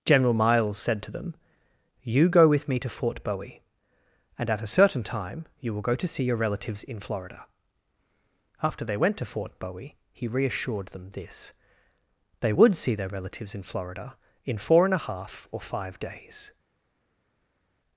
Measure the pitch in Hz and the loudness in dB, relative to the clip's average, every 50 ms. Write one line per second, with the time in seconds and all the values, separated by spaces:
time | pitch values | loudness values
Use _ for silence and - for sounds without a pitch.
0 | _ - 151 135 131 123 117 110 110 113 120 117 110 104 104 - - - 113 104 | _ 6 6 6 6 4 4 4 4 4 4 4 4 0 -2 -2 -2 -2 -2 -2
1 | - - 107 113 - 170 - _ _ _ _ _ _ _ _ _ _ _ _ _ | -4 -8 -10 -8 -8 -8 -10 _ _ _ _ _ _ _ _ _ _ _ _ _
2 | _ 123 113 135 160 185 170 175 165 156 147 143 - - 131 123 - 123 - - | _ 0 4 4 4 6 8 8 8 8 6 2 0 -2 -2 -2 -2 -4 -4 -2
3 | - 117 127 - - 113 101 95 98 123 - - _ _ _ _ _ _ _ _ | -2 -2 -4 -4 -4 -4 -4 -4 -6 -12 -14 -20 _ _ _ _ _ _ _ _
4 | _ _ _ _ _ _ _ - 120 107 110 104 110 107 - - 196 196 - 139 | _ _ _ _ _ _ _ -4 -2 0 0 -2 -2 0 6 6 6 6 6 -2
5 | 107 - - 110 92 92 113 151 165 - _ _ - 117 107 104 101 123 120 120 | -4 -4 -6 -6 -6 -6 -8 -10 -12 -14 _ _ -6 -6 -4 -2 -2 -2 -2 0
6 | 190 170 - - 131 123 120 110 113 107 101 101 - - 107 104 - - 120 104 | -2 -4 -2 -2 0 -2 0 0 0 -2 -2 -2 -4 -6 -6 -6 -8 -8 -10 -10
7 | - - 110 95 92 90 - - - _ _ _ _ _ _ _ _ _ _ _ | -6 -6 -6 -6 -6 -10 -16 -18 -20 _ _ _ _ _ _ _ _ _ _ _
8 | _ _ _ _ _ _ _ _ _ _ _ _ - 156 - - 120 110 104 104 | _ _ _ _ _ _ _ _ _ _ _ _ -2 -2 -2 -4 -4 -4 0 0
9 | 147 202 214 - 117 - - 110 98 95 - _ - 95 92 92 117 143 _ _ | 0 0 0 -2 -6 -6 -4 -6 -6 -6 -8 _ -8 -8 -8 -10 -12 -14 _ _
10 | _ _ _ - 120 113 113 131 135 127 - - - 131 113 101 95 - - 92 | _ _ _ -6 -6 -2 0 0 0 0 -2 -2 -4 -2 -4 -4 -6 -8 -12 -14
11 | 92 95 - 98 85 - - - - - - _ _ _ _ _ _ _ _ _ | -14 -10 -10 -12 -10 -10 -10 -10 -10 -10 -14 _ _ _ _ _ _ _ _ _
12 | _ _ _ _ _ _ _ _ - 110 107 143 220 240 185 - - 131 113 98 | _ _ _ _ _ _ _ _ 0 2 8 8 8 8 8 4 0 0 0 -2
13 | 98 95 98 98 90 90 - - 110 98 - 101 90 - - 104 90 90 90 92 | -2 -4 -4 -6 -6 -6 -8 -8 -10 -8 -8 -10 -10 -6 -6 -6 -6 -6 -8 -10
14 | 101 131 - _ _ _ _ _ _ - 117 101 - - 160 170 185 196 190 170 | -12 -12 -14 _ _ _ _ _ _ -6 -6 -6 2 6 6 6 6 4 2 -2
15 | - - 98 90 98 - - - - _ - 110 - - - 107 95 95 92 - | -2 -6 -8 -8 -8 -12 -14 -18 -14 _ -10 -10 -8 -6 -6 -6 -6 -8 -8 -8
16 | - - - - - - - - - - _ _ _ _ _ _ _ _ _ _ | -10 -10 -10 -12 -16 -14 -12 -12 -12 -12 _ _ _ _ _ _ _ _ _ _
17 | _ _ _ _ _ _ _ _ _ _ _ _ _ _ _ _ _ _ _ | _ _ _ _ _ _ _ _ _ _ _ _ _ _ _ _ _ _ _